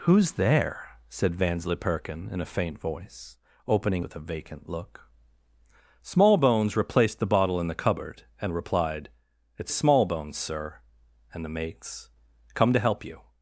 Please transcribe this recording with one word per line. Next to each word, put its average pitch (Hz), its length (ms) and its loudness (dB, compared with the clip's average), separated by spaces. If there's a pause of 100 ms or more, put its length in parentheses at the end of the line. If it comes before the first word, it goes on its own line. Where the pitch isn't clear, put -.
"Who's 185 260 4
there?" 104 640 0 (120)
said 87 260 0
Vanslyperken 85 960 -2
in 95 100 -4
a 80 40 -4
faint 87 340 -4
voice, - 580 -10 (300)
opening 98 340 0
with 85 140 -10
a 80 40 -8
vacant 78 480 -10
look. - 400 -10 (960)
Smallbones 139 760 4
replaced 110 440 2
the 110 60 0
bottle 95 340 2
in 85 80 -2
the 82 60 -4
cupboard, 80 500 -2 (160)
and 92 140 -4
replied, 80 560 -2 (460)
"It's - 160 -8
Smallbones, 90 680 2
sir, 76 460 -10 (520)
and 82 100 -8
the 78 60 -8
mates, - 600 -10 (440)
come 120 200 4
to 120 60 2
help 107 240 0
you." 82 180 -14 (200)